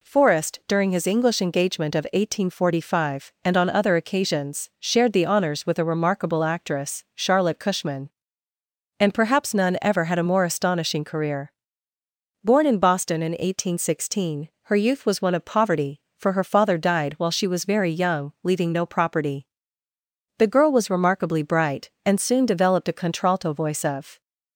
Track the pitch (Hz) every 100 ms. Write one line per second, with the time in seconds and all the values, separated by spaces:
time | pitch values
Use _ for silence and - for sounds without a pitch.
0 | _ 285 269 165 - - - 202 190 180
1 | 190 220 247 - 180 180 185 - 151 156
2 | - 185 214 - 185 - 180 165 - 180
3 | 151 139 - _ 180 180 180 196 208 170
4 | - 190 190 156 143 147 - _ - 233
5 | 240 196 165 208 165 147 - 165 165 165
6 | 165 196 170 165 160 170 - 143 143 -
7 | _ - - 190 180 147 208 185 160 135
8 | 139 _ _ _ _ _ _ _ _ _
9 | 202 214 220 277 - 208 185 180 208 202
10 | 165 175 175 190 175 - 180 175 160 156
11 | 151 156 151 143 143 _ _ _ _ _
12 | _ _ _ _ 202 269 311 208 180 185
13 | - 165 160 170 185 185 185 175 - 156
14 | - 208 175 147 156 _ _ 208 220 269
15 | - 196 185 180 - 220 220 156 139 147
16 | _ _ 202 190 185 202 208 170 175 170
17 | 143 151 170 - 196 180 - 214 180 160
18 | 180 156 143 _ 175 185 170 170 170 -
19 | 165 165 147 139 - _ _ _ _ _
20 | _ _ _ _ 220 262 311 262 202 180
21 | 180 190 175 160 151 165 156 135 - _
22 | 202 196 - 247 247 175 185 185 - -
23 | 170 - 185 185 165 147 156 151 156 139
24 | - - _ _ _